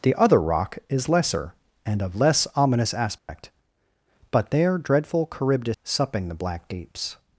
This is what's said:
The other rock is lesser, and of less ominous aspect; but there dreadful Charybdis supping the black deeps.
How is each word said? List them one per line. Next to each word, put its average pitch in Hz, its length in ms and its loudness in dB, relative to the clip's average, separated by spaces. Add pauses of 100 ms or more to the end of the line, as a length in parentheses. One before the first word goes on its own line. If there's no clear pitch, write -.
The 131 120 4
other 196 260 6
rock 80 380 -2 (100)
is 135 200 -2
lesser, 117 440 0 (320)
and 104 160 -2
of 92 140 -4
less 143 400 2
ominous 127 360 2
aspect; - 600 -8 (800)
but 110 180 0
there 175 300 0
dreadful 151 500 0
Charybdis 131 520 -2
supping 104 460 -4
the 85 80 -6
black 87 320 -6
deeps. - 480 -10 (220)